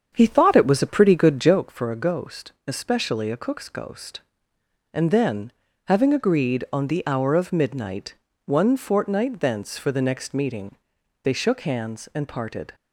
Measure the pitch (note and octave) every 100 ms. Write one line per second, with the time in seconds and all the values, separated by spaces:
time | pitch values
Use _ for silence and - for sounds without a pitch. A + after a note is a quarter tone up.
0 | _ - A3+ - F4+ - B2+ C#3 - -
1 | G3+ E3+ D#3+ C3+ D3+ F#3 - - A#2 A2
2 | E3 E3 - - - _ - C3 - A#3+
3 | - A2 G#2+ A#2 - C#4+ - - - -
4 | - - _ _ _ _ _ _ _ -
5 | E3 G#3 G#3+ G#2 G#2 _ _ _ - G3
6 | C#4 C#4+ G#3 D#3+ B2 B2 - C#3 C#3 D#3
7 | D3 C3 C3+ D#3+ F3+ F3 C3+ C#3 G#2+ G2
8 | - _ _ _ - C#3 G#3+ C4 - G3+
9 | G#3+ G3 B3+ A3 C#3 G#2+ G2+ - D3 C3+
10 | C3 B2+ - C3+ C#3+ A2+ G2 _ _ _
11 | _ _ C3+ B2+ - B3+ D#3+ B2 A2+ A2
12 | - D3+ D3 B2+ A2 G2 - _ _